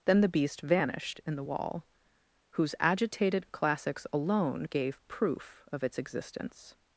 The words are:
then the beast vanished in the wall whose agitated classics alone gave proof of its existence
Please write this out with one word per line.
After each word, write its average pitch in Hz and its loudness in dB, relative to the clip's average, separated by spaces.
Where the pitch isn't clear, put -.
then 196 8
the 202 6
beast 147 0
vanished 156 0
in 156 -4
the 139 -8
wall 143 -6
whose 156 0
agitated 190 0
classics - -2
alone 151 0
gave 139 -4
proof - -4
of 143 -4
its 127 -4
existence - -10